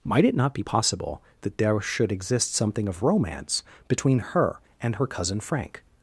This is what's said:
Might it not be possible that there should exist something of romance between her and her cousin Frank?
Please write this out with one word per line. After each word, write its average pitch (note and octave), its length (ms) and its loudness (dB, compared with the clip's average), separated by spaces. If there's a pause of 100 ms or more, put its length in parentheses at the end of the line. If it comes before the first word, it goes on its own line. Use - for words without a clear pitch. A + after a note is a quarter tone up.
Might C#3+ 220 4
it B3+ 100 4
not C3 180 2
be - 100 -6
possible F#2 640 -2 (180)
that - 180 -6
there G#2+ 220 2
should G#2+ 320 0
exist G2+ 420 -2
something G#2+ 320 0
of F#2 160 -4
romance A2+ 600 0 (260)
between C3 300 2
her B2 420 0 (200)
and A#2 140 -2
her C3+ 120 0
cousin G2 340 -4
Frank? - 420 -6 (200)